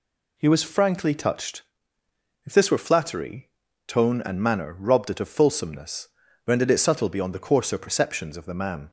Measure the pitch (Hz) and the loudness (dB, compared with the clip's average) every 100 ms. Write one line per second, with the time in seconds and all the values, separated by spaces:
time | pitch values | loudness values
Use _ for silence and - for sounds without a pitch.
0 | _ _ _ _ 151 160 - - 196 180 | _ _ _ _ 2 4 2 2 2 2
1 | 156 147 - - - - _ _ _ _ | -2 0 -2 -4 -10 -14 _ _ _ _
2 | _ _ _ _ - 202 196 135 - 165 | _ _ _ _ 2 4 4 0 2 0
3 | - 87 67 131 _ _ _ _ - 123 | 2 -8 -8 -12 _ _ _ _ -4 2
4 | 117 123 104 92 110 107 76 90 98 127 | 2 2 -4 -2 0 -2 -6 -8 2 2
5 | - 95 101 - 147 - 85 73 73 - | 2 -6 -4 2 2 2 -8 -10 -14 -14
6 | - _ _ _ - 123 127 185 - 151 | -16 _ _ _ 0 2 4 4 2 0
7 | 101 98 92 92 - 139 - 101 - - | -2 -2 -4 -6 2 2 2 -8 -6 -2
8 | - - 78 80 87 90 98 82 76 | -2 -4 -10 -12 -10 -6 -6 -6 -10